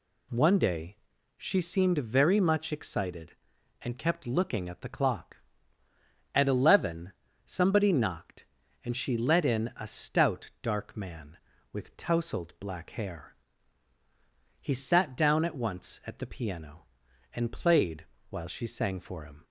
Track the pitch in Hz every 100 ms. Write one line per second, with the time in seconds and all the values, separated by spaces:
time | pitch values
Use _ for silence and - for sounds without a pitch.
0 | _ _ _ 117 156 196 107 82 82 -
1 | _ _ _ _ - 185 170 196 185 170
2 | 113 127 151 208 175 160 - 151 - -
3 | 95 82 80 _ _ _ _ _ 120 123
4 | 165 - 120 139 185 107 90 90 123 -
5 | 135 101 - - _ _ _ _ _ _
6 | _ _ _ 135 139 131 139 190 104 82
7 | 90 _ _ _ - - 185 202 202 160
8 | 104 82 - - _ _ _ _ 120 120
9 | - 113 123 170 151 110 113 - 107 -
10 | - 175 139 90 - _ 117 104 - 107
11 | 95 82 73 80 _ _ _ 104 - -
12 | - 170 - 98 82 - 101 87 - -
13 | 98 82 - _ _ _ _ _ _ _
14 | _ _ _ _ _ _ - 127 - 175
15 | 160 127 151 156 165 139 113 90 - -
16 | - - 123 - 113 87 76 78 _ _
17 | _ _ _ - 117 - 170 170 90 78
18 | - _ _ 95 82 - 113 - 107 95
19 | - 87 73 73 _